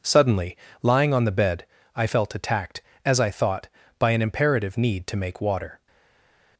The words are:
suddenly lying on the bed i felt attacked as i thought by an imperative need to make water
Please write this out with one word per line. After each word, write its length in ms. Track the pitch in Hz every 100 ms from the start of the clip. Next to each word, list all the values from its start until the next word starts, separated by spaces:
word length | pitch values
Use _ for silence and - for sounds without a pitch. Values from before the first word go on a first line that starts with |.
suddenly 540 | - 151 131 101 87 - - -
lying 320 | 117 127 147
on 120 | 131
the 60 | 113
bed 340 | 98 98 87 - _ _
i 120 | -
felt 300 | 113 120 104
attacked 460 | 107 - 110 92 - _ _
as 140 | 139 127
i 120 | 107
thought 360 | - 107 95 - _ _ _
by 120 | 117
an 100 | 113
imperative 560 | 110 - 147 131 98 117
need 300 | 120 95 -
to 80 | 104
make 240 | 92 -
water 400 | 104 95 - - _ _ _ _ _ _ _